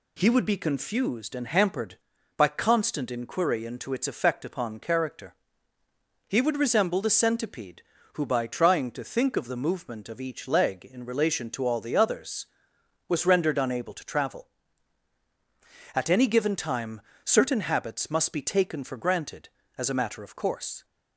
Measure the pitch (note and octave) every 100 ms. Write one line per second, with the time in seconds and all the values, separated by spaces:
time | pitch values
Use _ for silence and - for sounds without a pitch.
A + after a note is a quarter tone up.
0 | _ - G3+ A#3+ F3+ G3 D#3+ C#3 - A3+
1 | A#3+ A#2+ A2 B2 A#2 E3+ G3+ D3 G#2+ -
2 | _ _ _ - D3 - G#3+ A#3 - -
3 | B2 B2 A#2+ - E3 A#2 A2+ B2 - C3
4 | - - F3 - C3+ - A#2 A2 - E3+
5 | D#3+ - F#2+ _ _ _ _ _ _ _
6 | _ _ _ G#3+ C4 C#4 C#4+ A3 F3+ F3+
7 | G#3 - A3+ A3+ A3 - F#2+ - _ _
8 | _ - B2+ B2 A#2 - E3+ F3+ B2+ -
9 | A2+ A#3 C4 F3+ A#2+ B2 C#3+ F#3 - A2
10 | G#2 A2 C3 - - D#3+ C#3 F#2 G#2 B2+
11 | A#2+ B2+ D#3+ - A#2 - B2 A#2+ A2 D#3
12 | G#3+ F2+ - - - _ _ _ _ _
13 | _ E3+ F3+ F3+ D#3+ C#3 C3 B2 A2 -
14 | - D3+ C#3 - - _ _ _ _ _
15 | _ _ _ _ _ _ _ - - -
16 | - F#3+ B3 A3 G3+ G3 D#3 B2 A2+ A2
17 | _ _ - - C4 A#3+ D3+ C#3+ A2+ -
18 | - D#3+ - D#3 - G3 F#3 D3 B2+ A#2+
19 | F3 F3+ D3+ - - _ _ - B2+ C3
20 | A2 - G2+ - G3 - - - _ _
21 | _